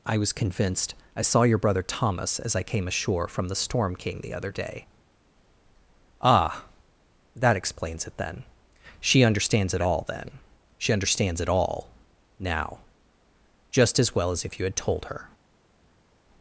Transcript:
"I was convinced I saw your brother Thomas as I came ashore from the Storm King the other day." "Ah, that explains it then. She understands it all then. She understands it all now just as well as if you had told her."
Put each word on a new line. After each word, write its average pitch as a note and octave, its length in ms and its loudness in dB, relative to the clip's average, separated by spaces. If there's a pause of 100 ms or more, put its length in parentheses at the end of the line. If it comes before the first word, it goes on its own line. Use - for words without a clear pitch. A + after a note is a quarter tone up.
"I A2 120 0
was G#2 160 0
convinced F#2 600 -2 (200)
I A2+ 60 -4
saw A#2 220 4
your A#2 140 6
brother G2 260 2
Thomas - 560 -2
as - 160 -4
I F#2+ 80 0
came F#2+ 240 -2
ashore F2+ 400 -2
from - 200 -4
the F#2+ 80 -4
Storm G2 400 -2
King F2+ 260 -8
the - 120 -8
other F#2 180 -6
day." - 360 -10 (1300)
"Ah, G2 440 4 (680)
that A#2 200 4
explains E2 520 -6
it - 100 -14
then. - 280 -6 (540)
She - 240 6
understands G2+ 500 2
it F2+ 80 -2
all F2 260 0
then. - 320 -10 (360)
She - 160 0
understands F#2+ 480 0
it F2 80 0
all - 420 0 (480)
now E2 420 -4 (880)
just - 280 4
as B2 160 2
well G2 160 2
as - 140 -4
if - 140 -10
you F#2+ 60 -2
had F#2+ 120 -2
told - 300 -2
her." - 220 -10 (1120)